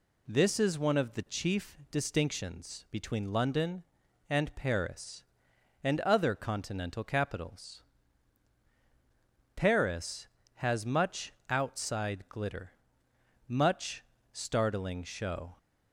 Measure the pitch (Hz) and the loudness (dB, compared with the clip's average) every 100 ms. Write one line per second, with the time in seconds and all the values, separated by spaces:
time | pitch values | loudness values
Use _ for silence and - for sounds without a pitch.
0 | _ _ - 113 196 - 208 156 147 147 | _ _ 0 4 4 4 2 2 2 2
1 | 120 110 - - 170 202 - - - 147 | 2 -4 -6 -2 0 0 -4 -20 -4 -2
2 | - 156 151 - 92 85 - - - 110 | 0 2 2 -2 -6 -8 -12 -14 -8 -8
3 | - 113 98 107 127 143 165 185 - _ | -2 -2 2 2 2 2 -2 -4 -12 _
4 | _ _ _ 147 151 - 135 107 87 - | _ _ _ 0 0 -2 0 2 0 -6
5 | - - _ _ _ _ _ _ 135 151 | -14 -14 _ _ _ _ _ _ 0 0
6 | - 214 156 101 - 104 - 95 90 113 | 4 4 4 0 -2 -2 -4 -4 -4 -6
7 | 110 139 143 98 82 98 - - _ _ | -2 0 0 -4 -8 -12 -18 -18 _ _
8 | _ _ _ _ _ _ _ _ _ _ | _ _ _ _ _ _ _ _ _ _
9 | _ _ _ _ _ - 185 226 107 85 | _ _ _ _ _ 2 4 6 4 0
10 | - - - _ _ - 123 120 107 143 | -4 -10 -14 _ _ -4 0 0 0 0
11 | 190 - - _ - 131 139 - - 110 | 0 -2 -12 _ -2 -2 0 -4 -4 -2
12 | 104 98 - 110 104 90 92 _ _ _ | -2 -4 -8 -4 -4 -4 -12 _ _ _
13 | _ _ _ _ - 120 156 185 - - | _ _ _ _ -4 4 4 2 -6 -10
14 | _ _ _ - - 117 110 101 95 90 | _ _ _ -12 -2 2 2 0 -2 -4
15 | 87 - 98 87 87 - _ _ _ | -6 -6 -4 -4 -8 -16 _ _ _